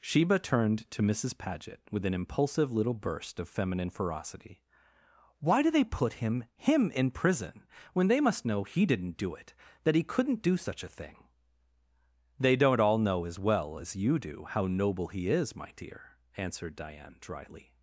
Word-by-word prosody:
Sheba 170 +6 +4
turned 110 -7 +1
to 110 - -2
Missus 105 +5 +1
Paget 95 -5 -11
with 105 -2 -3
an 95 -1 0
impulsive 140 - 0
little 115 +2 0
burst 105 - -7
of - - -8
feminine 90 -1 -3
ferocity. 85 -6 -7 0.8
"Why 180 - +4
do 325 +2 +4
they 300 -3 +6
put 125 - -3
him 115 +2 -1
him 265 - +3
in 130 0 +1
prison 180 +7 -1 0.3
when 185 0 +4
they 245 +7 +5
must 235 - +2
know 105 -4 0
he 190 - +1
didn't 90 - -1
do - - -4
it - - -20 0.3
that 160 0 +4
he 165 - +4
couldn't 255 -3 0
do 180 -1 +3
such - - -7
a - - -14
thing?" - - -15 1.1
"They 130 0 +6
don't 130 -2 +5
all 110 +1 +5
know 95 -5 +1
as 85 +3 -9
well 95 -8 0
as 85 +3 -8
you 130 +11 +1
do 75 - -11
how 95 - -2
noble 95 -2 -1
he 90 -1 -5
is, - - 0
my - - -12
dear," - - -16 0.2
answered - - -7
Diane 75 -2 -14
dryly. 65 - -14
110 Hz, 180 wpm, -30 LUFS, -, 1.1 s, they